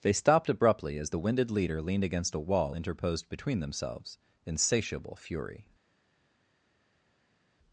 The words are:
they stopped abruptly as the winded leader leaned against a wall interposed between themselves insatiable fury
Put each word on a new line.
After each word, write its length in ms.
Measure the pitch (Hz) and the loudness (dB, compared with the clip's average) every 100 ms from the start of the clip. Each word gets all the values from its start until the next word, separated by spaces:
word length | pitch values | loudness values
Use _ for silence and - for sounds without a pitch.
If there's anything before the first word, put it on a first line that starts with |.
they 120 | 101 | 2
stopped 360 | 101 - 160 - | 4 6 6 4
abruptly 480 | 110 113 104 76 73 | 4 4 4 -2 -4
as 140 | 78 | -4
the 100 | 87 | -2
winded 320 | 95 127 117 | 0 0 0
leader 300 | 104 87 80 | 0 0 -2
leaned 220 | 78 98 | -2 0
against 320 | 95 87 87 | 0 0 -2
a 40 | 80 | -4
wall 380 | 78 95 73 | 0 2 2
interposed 560 | 78 82 76 90 82 - | -2 -6 -2 -2 -2 -6
between 320 | - - 117 | -8 -4 -4
themselves 580 | 71 - 64 - - - _ _ | -4 -6 -8 -8 -14 -20 _ _
insatiable 720 | - 80 - 117 98 73 - | -8 -2 0 0 -2 -8 -10
fury 540 | - - 80 50 - - _ _ _ _ _ _ _ _ _ _ _ _ _ _ _ _ _ _ _ _ | -16 -8 -6 -6 -12 -20 _ _ _ _ _ _ _ _ _ _ _ _ _ _ _ _ _ _ _ _